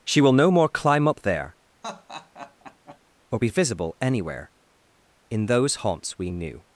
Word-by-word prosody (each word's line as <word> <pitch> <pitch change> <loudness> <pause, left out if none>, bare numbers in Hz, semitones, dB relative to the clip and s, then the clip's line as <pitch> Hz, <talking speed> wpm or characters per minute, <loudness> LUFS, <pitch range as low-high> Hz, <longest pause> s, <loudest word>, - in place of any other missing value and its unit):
She 150 - +3
will 135 -2 +6
no 145 +8 +6
more 165 -3 +4
climb 145 0 +2
up 155 - 0
there, - - -3 1.8
Or - - -2
be 120 - 0
visible 105 - -2
anywhere 125 -11 -4 0.8
In 110 -2 -3
those 125 +4 +2
haunts - - -6
we 90 -1 -6
knew." 85 -3 -10
130 Hz, 140 wpm, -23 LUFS, 100-150 Hz, 1.8 s, will